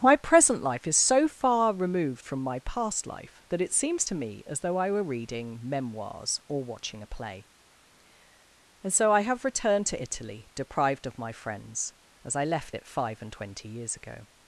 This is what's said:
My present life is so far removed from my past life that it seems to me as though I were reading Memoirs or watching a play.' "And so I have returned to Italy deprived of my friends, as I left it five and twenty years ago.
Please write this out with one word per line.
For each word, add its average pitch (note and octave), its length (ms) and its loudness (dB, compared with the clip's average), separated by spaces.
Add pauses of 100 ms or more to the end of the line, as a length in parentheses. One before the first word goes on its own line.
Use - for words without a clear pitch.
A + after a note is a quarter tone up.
My C4+ 120 10
present D#4+ 480 6
life B2 240 -2
is D#3 100 2
so C4+ 320 6
far A3+ 480 4
removed F3+ 460 0
from C3+ 200 -6
my C3 200 -4
past - 440 -4
life - 440 -14
that F3 120 0
it F3+ 120 0
seems E4+ 340 0
to - 100 -4
me A2+ 320 -6
as C#3+ 140 -6
though F3+ 160 -2
I F#3 140 0
were G3+ 120 0
reading A#2 600 -6
Memoirs A#2 760 -6 (120)
or C#3+ 120 -2
watching A2 400 -10
a G#2 40 -14
play.' G2+ 400 -10 (1400)
"And F#3+ 80 -2
so A3 180 4
I G#3 120 6
have A#3+ 240 -2
returned G#3 400 2
to - 160 -4
Italy A2+ 520 -10
deprived C#3 520 0
of B2 120 -8
my A2+ 140 -8
friends, A2 640 -8 (320)
as B2+ 100 -4
I C#3+ 80 0
left D#3 320 -2
it - 140 -10
five A2+ 340 -4
and G#2+ 100 -12
twenty G2 360 -12
years A2+ 280 -10
ago. A2+ 300 -16 (220)